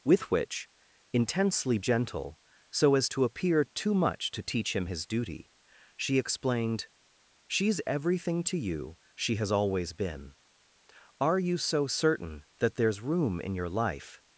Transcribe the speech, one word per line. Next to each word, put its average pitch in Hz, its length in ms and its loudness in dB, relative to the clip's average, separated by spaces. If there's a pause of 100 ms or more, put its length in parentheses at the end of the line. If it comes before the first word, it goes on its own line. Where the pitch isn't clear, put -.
With - 280 4
which, - 360 0 (460)
intensely 127 680 2
gentle, 98 600 -2 (320)
so 143 240 4
as 131 140 2
to 135 140 0
appear 156 400 2
too - 300 -2
much 175 380 0
to 104 100 -8
teach - 340 -4
him 92 120 0
his 85 220 -6
duty, 110 440 -6 (460)
she 135 220 0
explained. 117 680 -2 (600)
"She's 196 400 0
everything 170 580 0
to 185 120 -4
you 85 400 -4 (180)
she - 220 -2
has 104 140 -2
always 98 420 0
been. 71 420 -8 (840)
Are 165 200 2
you 175 180 0
so 147 300 0
certain 82 580 0 (140)
that 117 160 2
there's 110 260 2
room 131 400 0
in 95 140 -4
your 90 140 -2
life 90 520 -4 (160)